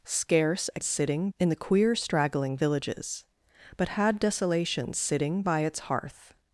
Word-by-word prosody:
Scarce 165 +2 +2
a - - -5
sitting 150 +6 0
in 180 -1 +3
the 160 - +1
queer 210 +7 +3
straggling 145 -9 0
villages 145 -1 -2 0.5
but 180 - 0
had 210 +1 +1
desolation 180 -5 0
sitting 150 +6 0
by 165 -4 +1
its 155 0 -2
hearth. - - -6
165 Hz, 140 wpm, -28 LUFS, 150-195 Hz, 0.5 s, in